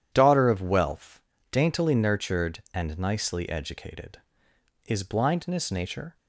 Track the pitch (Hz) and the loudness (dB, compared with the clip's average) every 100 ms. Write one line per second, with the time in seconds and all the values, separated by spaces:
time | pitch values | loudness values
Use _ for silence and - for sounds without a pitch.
0 | _ 131 135 143 127 98 92 95 73 - | _ 4 6 6 4 2 2 2 2 -4
1 | - - _ _ _ 127 160 - 165 123 | -14 -20 _ _ _ 0 0 2 2 2
2 | 107 104 - 90 85 82 _ 95 82 80 | 2 0 -2 -2 -2 -6 _ -6 -6 -4
3 | 92 107 - 87 87 82 76 - - - | -2 -2 -4 -4 -4 -6 -8 -12 -12 -14
4 | - - _ _ _ _ _ _ - 107 | -16 -20 _ _ _ _ _ _ -6 -6
5 | 95 104 131 170 - 180 - 95 87 - | -2 0 0 -2 -4 -6 -4 -4 -4 -8
6 | 156 _ | -12 _